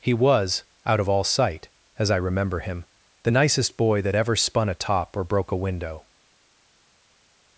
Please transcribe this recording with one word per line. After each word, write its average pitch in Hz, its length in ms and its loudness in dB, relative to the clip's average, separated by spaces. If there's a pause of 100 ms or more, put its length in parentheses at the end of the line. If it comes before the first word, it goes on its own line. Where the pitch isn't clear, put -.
He 123 140 2
was, 113 480 2 (200)
out 110 160 2
of 98 80 0
all 98 160 2
sight 98 460 -2 (300)
(as 101 100 0
I 104 60 2
remember 92 460 -2
him), 87 240 -8 (360)
the 117 100 0
nicest 131 480 0
boy 110 260 2
that 98 120 0
ever 110 220 0
spun 110 320 0
a 90 60 -2
top 95 420 -4
or 95 80 -2
broke 98 260 0
a 98 60 -2
window. 85 500 -6 (1500)